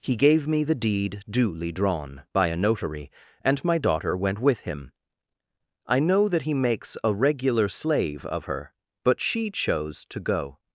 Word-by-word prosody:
He 130 - -1
gave 145 +4 +5
me 155 -1 +2
the 160 +1 +1
deed 100 -4 -2
duly 90 -8 0
drawn 75 -8 -2
by - - +3
a 85 0 -3
notary, 90 -8 -1 0.3
and 135 +1 +2
my 170 -1 +3
daughter 80 - 0
went 95 +2 -1
with 130 -1 +3
him. 70 -3 -8 0.9
I 125 - +2
know 190 +7 +4
that 170 -6 0
he 155 +1 -1
makes 125 -6 -1
a 110 -1 +3
regular 130 -2 +2
slave 95 - 0
of - - -5
her, - - -7 0.3
but 125 0 +3
she 225 -2 0
chose 75 - -2
to - - -7
go. 70 -1 -3
115 Hz, 175 wpm, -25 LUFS, -, 0.9 s, gave